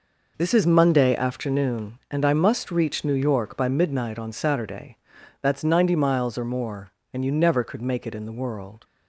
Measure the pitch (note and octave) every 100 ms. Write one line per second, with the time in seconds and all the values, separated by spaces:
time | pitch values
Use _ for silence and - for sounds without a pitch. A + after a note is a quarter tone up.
0 | _ _ _ - E3+ A#3 E3+ E3 E3+ D3
1 | C3 - B2+ - C#3+ C3+ C#3 A#2 G#2 A#2
2 | _ C#3+ C#3+ D3+ F3+ A#3+ - E3+ D#3 -
3 | D3 C#3 C#3+ C3+ G#2+ - B2+ C3+ E3+ C3+
4 | A#2 A2+ A2+ A2 D#3 C#3 A2 G2 - -
5 | _ - - _ C3+ C3+ D#3 E3+ F3+ E3
6 | C#3+ C3 B2 A#2+ A#2+ B2 A#2 G#2 G2 _
7 | _ C3 C3 D3 E3+ B2+ A#2 A2+ B2 B2+
8 | A#2 G#2+ G#2+ A2+ B2+ G#2+ F#2+ G#2+ _ _